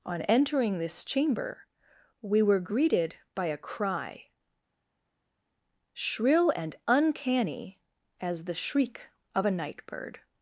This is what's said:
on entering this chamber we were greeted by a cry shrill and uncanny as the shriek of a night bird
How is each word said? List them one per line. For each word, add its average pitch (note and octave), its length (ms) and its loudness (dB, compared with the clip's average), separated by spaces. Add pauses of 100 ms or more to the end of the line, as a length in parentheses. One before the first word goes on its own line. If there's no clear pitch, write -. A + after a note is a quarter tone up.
on F3 200 -6
entering A#3+ 560 2
this E3 240 -2
chamber - 640 -2 (560)
we G#3+ 180 4
were G3+ 180 6
greeted G#3 580 2 (180)
by F#3 120 -2
a D3+ 100 -2
cry F3+ 680 -6 (1700)
shrill D#4 560 2
and D#3+ 260 -4 (120)
uncanny B3+ 920 0 (420)
as F3 240 -4
the F3+ 100 -4
shriek - 520 -2 (260)
of G3 140 0
a G3+ 80 2
night E3 340 -6
bird - 360 -12 (200)